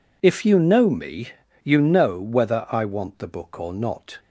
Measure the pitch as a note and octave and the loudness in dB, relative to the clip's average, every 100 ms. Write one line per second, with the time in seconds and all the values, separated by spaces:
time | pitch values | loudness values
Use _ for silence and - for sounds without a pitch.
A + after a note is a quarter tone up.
0 | _ _ F#3 - G#3+ G3 E3 A3+ A3+ G2 | _ _ 2 2 2 4 4 4 2 0
1 | D2 E2 A#2+ - _ _ C#3 D3 D3 F3+ | -8 -12 -12 -16 _ _ 0 2 4 4
2 | C3 F2+ G#2 A#2+ G#2+ A2+ G#2+ A2+ G#2+ G2+ | 2 -2 -2 -2 0 -2 -2 -4 -4 -6
3 | F#2+ _ F2 F2+ - - E2+ F#2 A2+ - | -8 _ -12 -12 -14 -10 -10 -6 -6 -6
4 | - - _ | -14 -20 _